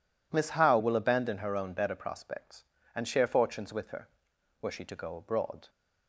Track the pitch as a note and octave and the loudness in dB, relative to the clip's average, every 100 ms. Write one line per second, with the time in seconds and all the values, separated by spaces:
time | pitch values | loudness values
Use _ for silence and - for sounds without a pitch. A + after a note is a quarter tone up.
0 | _ _ _ D#3 D3+ D#3 D#3 A#2 A#2 A#2 | _ _ _ -2 0 4 6 6 4 2
1 | G#2 B2 A#2+ G2 G#2 G2+ F#2+ F2+ G2+ F#2 | 2 2 0 -4 -4 -2 -4 -2 -2 -2
2 | - - - - _ - _ _ _ A#2 | -8 -10 -10 -12 _ -20 _ _ _ -6
3 | A#2 C3+ B2 C3 A2+ - G2+ G#2+ - F2+ | 0 2 4 4 2 -2 -8 -8 -8 -12
4 | - _ _ _ _ _ G2+ - F2+ F#2 | -14 _ _ _ _ _ -8 -8 -12 -10
5 | E2+ E2+ - A2+ - D#2 - _ _ _ | -10 -10 -4 -4 -2 -10 -18 _ _ _